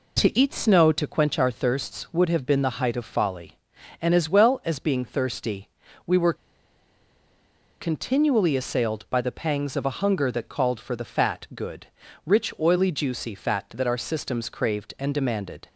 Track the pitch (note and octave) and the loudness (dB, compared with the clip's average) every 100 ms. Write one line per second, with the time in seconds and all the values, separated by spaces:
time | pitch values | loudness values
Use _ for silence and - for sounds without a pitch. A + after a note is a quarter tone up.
0 | _ - G3 A3+ C4+ - - F#3 D#3+ D#3 | _ 0 2 4 0 2 4 6 6 2
1 | D3+ - D3+ - B2+ - B2+ C3+ - - | -2 0 0 2 0 0 -2 -2 -6 -12
2 | - E3 E3+ E3+ B2+ C#3 C3+ B2 B2+ A#2+ | -6 0 2 0 0 0 0 0 -2 -2
3 | - - G#2 F2+ E2 _ _ _ - - | -4 -2 -2 -2 -14 _ _ _ -20 -6
4 | E3+ F3 D#3 G3 A3+ C4+ - D3+ D#3 B2+ | 2 2 4 4 4 2 -4 -2 0 -2
5 | B2 C#3+ C3 - A#2 G2 - _ - - | -2 -2 -2 -2 -6 -6 -10 _ -20 -18
6 | - F3+ E3+ D#3+ _ _ _ _ _ _ | 0 2 2 -2 _ _ _ _ _ _
7 | _ _ _ _ _ _ _ _ E3+ D#3 | _ _ _ _ _ _ _ _ -4 -4
8 | - C#4 D4+ A#3+ F3+ C3 - C3+ A2+ A2 | 0 2 2 2 2 0 -2 -2 0 -2
9 | - B2+ A#2+ - D#3+ C#3+ C#3+ C3+ C3 A#2 | -2 -2 -2 -4 -2 -2 -2 -2 -4 -2
10 | G3+ F#3 C3+ A#2 - - B2+ B2+ - A#2+ | 0 2 0 -2 -6 -2 0 -2 -6 -6
11 | A#2+ - A#2 - - B2 G2+ E2 - _ | -4 0 0 0 -12 -8 -8 -8 -18 _
12 | - - - G#3+ - - D#3+ F3+ F#3 D3 | -20 -16 2 2 2 0 2 4 2 0
13 | C#3 B2 A#2+ G2 - G2+ - A#2 B2+ B2 | -4 -4 -8 -6 -2 -2 -4 -4 -2 -2
14 | - D#3+ - A#2+ - - A#2 G#2 - - | -4 -6 -4 -4 -6 -2 -2 -2 -6 -6
15 | C#3+ C#3+ C3 A2 F#2 D#2+ - | -4 0 -2 -2 -6 -12 -16